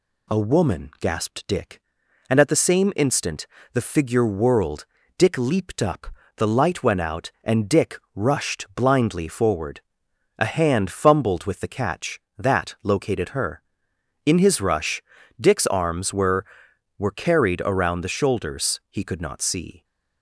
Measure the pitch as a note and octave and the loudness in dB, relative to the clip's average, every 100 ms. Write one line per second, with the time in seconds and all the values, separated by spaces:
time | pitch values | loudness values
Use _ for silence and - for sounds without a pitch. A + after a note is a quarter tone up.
0 | _ _ _ A2 G#2 D#3 D#3+ D#2+ C#2+ _ | _ _ _ -2 2 4 4 0 -6 _
1 | G2 E2 - - - F2+ - - _ _ | -4 -4 -8 -12 -6 -6 -6 -20 _ _
2 | _ _ _ C3 C#3+ D3 - F3+ G3+ - | _ _ _ 4 4 4 2 2 2 2
3 | C#3 - F2 D2+ - - - B2 - D3+ | 0 0 -2 -8 -14 -20 -6 -6 0 0
4 | C3 B2 A#2 G2 A#2+ A#2+ D#2+ D2+ - _ | 2 2 2 2 2 2 0 -6 -14 _
5 | _ - F3+ C3+ B2 F#3+ - - G#2+ - | _ 2 2 2 -2 -2 -4 -6 -4 -6
6 | - - _ - G#2+ A2+ D#3+ F3+ B2 F#2+ | -12 -18 _ -2 0 2 2 0 0 0
7 | E2 D#2+ - _ G#2+ A2+ G2+ D#3+ - - | -2 -6 -12 _ 0 0 2 2 0 -8
8 | _ - A2+ C#3+ - - - - B2+ C3+ | _ -4 -2 -2 -6 -10 -10 -2 2 2
9 | A2 F2 D#2+ - A2+ F2 D2 C2+ _ _ | 2 -2 -8 0 0 0 -6 -10 _ _
10 | _ _ _ - A2+ - D#3+ A#2+ F#2+ - | _ _ _ -6 -4 0 2 2 -2 2
11 | D#3 D3+ A2+ F2 G2+ F2+ - - A2 - | 4 4 2 -2 -4 -6 -8 -6 -6 -6
12 | - - _ - A2 A2 - - G2 G2+ | -10 -14 _ -4 2 2 0 -8 -2 -2
13 | - F#2 F2 C3 F#2+ D#2 _ _ _ _ | 0 -4 -4 -4 -6 -8 _ _ _ _
14 | _ _ - F3 G3 - G2 D#2 - - | _ _ 2 4 4 2 0 -2 -4 -8
15 | _ - - - D3+ G#3 - F#2+ E2+ E2+ | _ -20 -20 0 2 2 0 0 0 -2
16 | F#2 G2 F#2+ F#2+ - - _ _ _ _ | -4 0 0 0 -4 -20 _ _ _ _
17 | G2 - - E3 G#2+ F2 - F#2+ F2 F2 | -6 -4 0 2 2 0 -2 0 -2 -2
18 | F2 - C#3 A#2 D#2 C#2 - - _ - | -6 -2 -2 -2 -6 -6 -6 -6 _ -10
19 | - F2 D#2+ - - F#2 E2 - _ _ | -8 -8 -8 -6 -6 -6 -10 -18 _ _
20 | _ _ | _ _